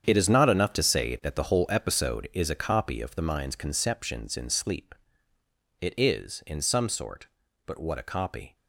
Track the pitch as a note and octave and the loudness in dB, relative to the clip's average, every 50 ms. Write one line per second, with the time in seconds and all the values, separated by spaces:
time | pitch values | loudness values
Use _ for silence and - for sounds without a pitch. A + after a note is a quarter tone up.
0 | _ - G#2+ G2+ F2+ - A2+ C3 D3+ C3 G2+ F#2 G2+ - - - D2+ - - D2 | _ 4 4 6 6 6 6 8 8 6 6 6 4 2 2 0 2 2 2 2
1 | A#1+ A#1 B1 - - D2+ - D#2 - - G2 F2+ F2 - G#2 A2 - - - - | 0 0 -4 -4 -4 -4 -2 -2 0 2 2 2 4 2 0 0 0 0 -2 0
2 | - B1 A#1 G#1+ - - - F#2 E2+ D2+ D2+ - - - G#2+ A2 - - B1+ A1+ | 0 0 -2 -4 -6 -6 -2 -2 -2 -2 -2 -4 -2 0 0 0 0 -2 -6 -6
3 | A1 - - - E2 E2 D#2 D2 C2+ C2+ C#2 - - D2 C#2+ - - A#2 A#2 - | -6 -8 -6 -4 -2 -2 -2 -2 -4 -6 -8 -6 -6 -4 -2 0 0 -2 -2 -4
4 | - - - - A1 - - A#2 A#2+ A#2+ - - - - F2+ - _ _ - _ | -6 -8 -6 -8 -8 -8 -8 -8 -4 -2 -2 -2 -2 -4 -6 -6 _ _ -20 _
5 | _ _ _ _ _ _ _ _ _ _ _ _ _ _ _ _ F#2 F2+ - - | _ _ _ _ _ _ _ _ _ _ _ _ _ _ _ _ -6 -6 0 2
6 | C3 C3+ E2+ G1+ G1+ - - - - - D#2 D2+ D2 - - B2 A#2+ G#2+ - - | 2 2 2 0 -6 -12 -14 -14 -10 -8 -6 -4 -2 0 0 0 0 0 -4 -6
7 | C2+ G1+ G1+ - - _ _ _ _ _ _ _ _ - D#2+ - D2+ D#2+ D#2 - | -6 -10 -10 -14 -18 _ _ _ _ _ _ _ _ -10 -10 -6 -4 -4 -4 -4
8 | - - - F#2 F#2 F2+ - A#1 - - _ _ _ | -6 -6 -4 -4 -4 -4 -6 -10 -12 -14 _ _ _